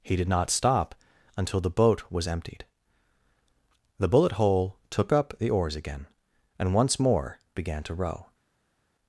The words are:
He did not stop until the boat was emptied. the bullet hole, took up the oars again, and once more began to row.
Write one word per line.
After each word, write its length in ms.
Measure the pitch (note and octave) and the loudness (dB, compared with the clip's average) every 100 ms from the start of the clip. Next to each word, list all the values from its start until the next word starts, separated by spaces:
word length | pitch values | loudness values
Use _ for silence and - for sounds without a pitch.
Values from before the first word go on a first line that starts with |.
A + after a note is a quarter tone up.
He 140 | - | -2
did 140 | F2+ F2+ | -2 0
not 200 | F2+ F2 | 0 0
stop 460 | - B2 B2+ D#2 - _ _ _ - | 0 2 0 -2 -10 _ _ _ -6
until 240 | F#2 G2 | -4 -2
the 80 | F2+ | -2
boat 340 | F2 A2+ G2 - | 4 4 4 -4
was 180 | F2+ E2 | -6 -4
emptied. 380 | E2 - - - _ _ _ _ _ _ _ _ _ _ _ _ _ | -6 -8 -18 -20 _ _ _ _ _ _ _ _ _ _ _ _ _
the 80 | F#2+ | 2
bullet 240 | B2 F3 | 4 4
hole, 480 | - G#2 F#2+ F#2 - _ | 2 2 2 0 -8 _
took 220 | - G2+ | -4 2
up 220 | D3 - - | 2 0 -4
the 100 | A#2 | -2
oars 260 | G#2 E2 | 0 -2
again, 320 | D#2 D2+ C#2+ C#2+ _ _ _ _ - | -6 -10 -12 -14 _ _ _ _ -4
and 160 | F#2 | 0
once 280 | G2 C3 - | 2 2 2
more 380 | C3 F#2+ C2+ - _ | 2 2 0 -12 _
began 300 | - E2 D2+ | -8 -6 -6
to 100 | - | -6
row. 360 | E2+ F2 E2 - _ _ _ _ _ _ _ | -6 -6 -6 -14 _ _ _ _ _ _ _